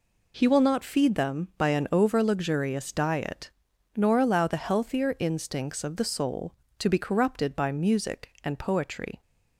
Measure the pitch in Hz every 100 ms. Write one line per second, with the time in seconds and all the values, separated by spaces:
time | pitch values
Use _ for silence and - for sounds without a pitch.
0 | _ _ _ - 247 277 269 262 - 285
1 | 277 190 135 139 180 _ 151 147 143 175
2 | 214 226 220 196 165 147 139 135 - -
3 | 151 156 - - - _ _ _ _ -
4 | 208 233 262 180 165 160 - 196 233 262
5 | 269 - 165 160 - 143 135 - 151 170
6 | 226 - 139 - 170 _ _ _ 196 180
7 | - 196 254 - 143 139 139 143 180 220
8 | - - - _ 147 143 - 190 - -
9 | - - _ _ _